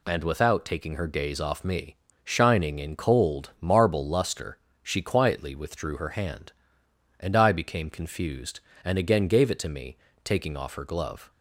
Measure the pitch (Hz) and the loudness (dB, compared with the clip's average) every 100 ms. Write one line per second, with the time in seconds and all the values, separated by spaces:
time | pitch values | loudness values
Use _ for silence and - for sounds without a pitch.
0 | - 85 82 80 120 107 - 82 80 78 | -2 -2 -2 2 4 2 -2 -6 -6 -4
1 | 82 76 73 71 73 73 92 90 - - | -4 -2 -4 -4 -4 -4 -4 -4 -6 -20
2 | _ _ - - 120 110 78 73 73 76 | _ _ -6 4 6 6 2 -4 -8 -4
3 | - 120 85 69 69 _ 85 107 113 78 | 4 4 4 0 -8 _ 2 4 6 2
4 | 71 87 92 - - - _ _ - 98 | 0 -2 -2 -6 -10 -14 _ _ -6 -4
5 | - 123 127 - 73 69 76 - 78 73 | 2 4 4 2 -6 -10 -10 -8 -6 -4
6 | 78 - 92 71 - _ _ _ _ _ | -6 -4 -6 -6 -14 _ _ _ _ _
7 | _ _ 95 110 110 85 - 87 80 - | _ _ 0 6 6 4 -4 -6 -6 -8
8 | 80 - 85 64 - - _ - 90 92 | -10 -4 -4 -4 -10 -14 _ -10 -2 0
9 | 87 107 95 113 131 90 82 71 65 - | 2 2 4 4 4 0 -4 -6 -10 -16
10 | _ _ - 98 80 71 67 - 71 82 | _ _ -2 -2 -2 -6 -8 -8 -6 -4
11 | 71 - - _ | -4 -8 -16 _